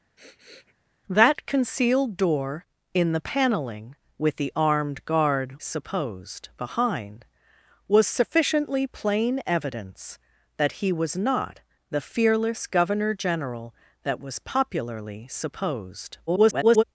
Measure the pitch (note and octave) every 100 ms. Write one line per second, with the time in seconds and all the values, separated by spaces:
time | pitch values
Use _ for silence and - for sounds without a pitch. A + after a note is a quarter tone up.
0 | _ _ - _ - - _ _ _ _
1 | - F#3+ A#3+ D4+ - C#4 B3 - A#3+ B3+
2 | C4+ F#3 F#3 D3 C3+ D3+ _ _ _ F#3
3 | E3+ D#3+ - C#4 C4 G3 B2+ G#2+ A2+ -
4 | _ _ D3+ - C#3 - D#3 D3+ D3 C#3
5 | - D#3+ D3+ C#3 C3 C3+ - D3+ - F#3+
6 | C3+ F#2 F#2 - - - B2 - A#3+ D3
7 | G2+ G#2+ - _ _ _ _ _ - G#3
8 | G#3+ - A#3 E4 D4+ D4+ D4 C4+ C4+ -
9 | G#3 G#3 A#3 C4 - E3+ C#3 A#2 F#2+ -
10 | - - _ _ _ - D3 - G3 E3
11 | D#3+ F3+ A3 B3 F2+ - _ _ _ D3
12 | - - A3+ A3 A3 A3+ - F3+ F3 G#3
13 | G#3+ G3+ F#3 E3 C3+ A#2+ A#2 _ _ _
14 | D3+ B2 C3+ - - C4+ C4 D#3 A#2+ A2+
15 | G#2+ G#2 B2 - D3+ - F#3+ B2 F#2 F#2
16 | - - - F#3 A3 - A3 A3 A3